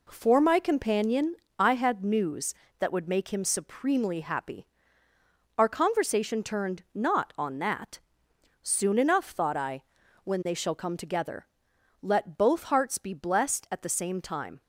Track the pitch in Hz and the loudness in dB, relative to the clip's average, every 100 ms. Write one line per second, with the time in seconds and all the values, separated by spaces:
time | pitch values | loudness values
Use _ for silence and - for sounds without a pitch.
0 | - - 226 254 311 339 349 277 220 208 | -20 -2 4 6 8 4 4 0 2 2
1 | 214 254 311 339 _ - 202 254 247 208 | 2 2 0 -4 _ 2 2 4 0 0
2 | 196 214 175 139 - - _ _ 185 185 | 0 0 0 -2 -8 -10 _ _ -2 -2
3 | 165 185 - 202 190 - - - 269 269 | 0 -2 -2 -4 -2 -4 -6 -6 0 0
4 | 208 170 156 151 - - - _ _ _ | 0 -4 -4 -6 -6 -14 -16 _ _ _
5 | _ _ _ _ _ - 220 - 359 453 | _ _ _ _ _ 2 2 4 2 2
6 | 359 214 214 226 202 214 190 175 _ 196 | 2 0 0 -4 -2 -4 -4 -6 _ -4
7 | 269 392 - - 147 135 190 - - - | 0 0 -2 -6 -6 -4 -4 -4 -8 -20
8 | _ _ _ _ _ _ - - 196 214 | _ _ _ _ _ _ -4 0 2 4
9 | 285 370 - - 160 151 135 135 _ _ | 4 2 0 -4 -2 -2 -4 -6 _ _
10 | _ _ - 190 175 175 175 160 180 175 | _ _ -4 -4 -2 -2 -2 -4 -4 -6
11 | 160 175 156 - _ _ _ _ _ _ | -4 -4 -4 -10 _ _ _ _ _ _
12 | 185 208 - 151 214 330 - 269 262 - | 0 0 0 2 4 4 2 0 0 -6
13 | 196 160 175 190 277 - - 185 170 - | -8 -8 0 0 2 -4 -6 -8 -4 -4
14 | 180 185 - 156 101 80 | -4 -6 -6 -6 -8 -12